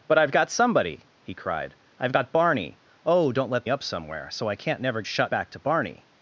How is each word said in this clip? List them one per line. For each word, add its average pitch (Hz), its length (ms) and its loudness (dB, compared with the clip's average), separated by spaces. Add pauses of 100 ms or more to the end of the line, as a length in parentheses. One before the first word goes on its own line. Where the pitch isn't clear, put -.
But 156 100 4
I've 151 140 4
got 165 200 2
somebody!" 131 520 2 (200)
he 95 100 -12
cried. 78 420 -6 (240)
"I've 127 120 -2
got 135 200 0
Barney! 160 480 0 (260)
Oh, 165 260 4
don't 127 180 0
let 120 200 -2
up 135 140 -2
somewhere 78 480 -8
so 113 180 -4
I 101 60 -2
can't 147 260 -4
never 113 240 -2
shut - 280 -2
back 101 220 -2
to - 80 -16
Barney!" 143 480 -2 (140)